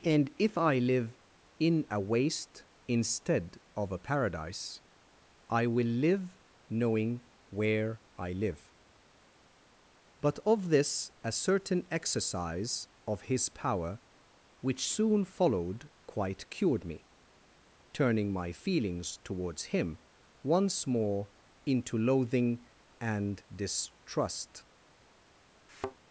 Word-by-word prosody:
And 150 -4 +5
if 210 -2 +2
I 160 -6 +5
live 125 -1 +1 0.4
in 160 -1 +4
a 105 - +1
waste 115 +10 0 0.2
instead 115 -7 +1 0.2
of 100 -2 -2
a 90 - -4
paradise, 85 - -2 0.7
I 115 +1 +3
will 120 0 +3
live 180 +10 +2 0.3
knowing 115 +1 +1 0.3
where 110 +2 +1 0.2
I 90 0 -5
live." 95 -3 -4 1.5
But 145 0 +1
of 210 -4 +4
this 145 -2 +4
a 115 - -2
certain 185 - +2
exercise 100 - -1 0.2
of 105 -4 -3
his 130 -2 +2
power 85 +6 -3 0.6
which 130 0 0
soon 215 -2 +4
followed 150 - 0 0.2
quite 95 -2 -4
cured - - +1
me, - - -10 0.9
turning 110 -8 +3
my 90 -2 -3
feelings 90 - -1
towards 90 -4 -5
him - - -1 0.4
once 185 +5 +3
more 105 -5 +1 0.4
into 125 -4 +1
loathing 120 0 +3 0.3
and 100 -4 -2
distrust. - - -3
115 Hz, 100 wpm, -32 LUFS, 100-145 Hz, 1.5 s, And